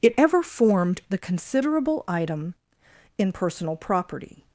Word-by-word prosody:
It 230 +1 +6
ever 320 +6 +6
formed 195 - +2
the 195 - -1
considerable 270 - -1
item 165 -1 -3 0.6
in 195 -3 +1
personal 170 -3 -4
property. 180 0 -4
185 Hz, 120 wpm, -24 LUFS, 175-265 Hz, 0.6 s, It